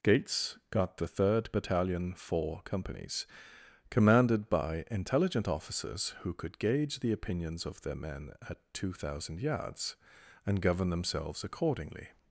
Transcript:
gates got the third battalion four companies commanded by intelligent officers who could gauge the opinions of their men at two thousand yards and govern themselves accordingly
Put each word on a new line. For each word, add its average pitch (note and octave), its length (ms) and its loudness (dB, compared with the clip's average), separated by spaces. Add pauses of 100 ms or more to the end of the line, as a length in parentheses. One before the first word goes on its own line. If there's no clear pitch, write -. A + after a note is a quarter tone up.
gates - 540 2 (140)
got F#2 260 0
the E2 100 0
third G#2 440 2
battalion F2+ 640 0
four D#2+ 480 -2
companies - 640 -6 (640)
commanded A2 580 6
by D#2+ 400 0
intelligent A#2+ 580 0
officers - 760 -4
who F2 120 -2
could - 240 -8
gauge C#3+ 440 0
the A#2 100 2
opinions E2+ 560 -2
of - 140 -10
their C#2+ 140 -4
men C#2+ 380 -8 (160)
at - 80 -6 (160)
two F#2+ 200 -2
thousand D2+ 480 -6
yards - 540 -4 (500)
and G2 160 2
govern F2+ 280 4
themselves D#2 540 -2
accordingly - 680 -4 (200)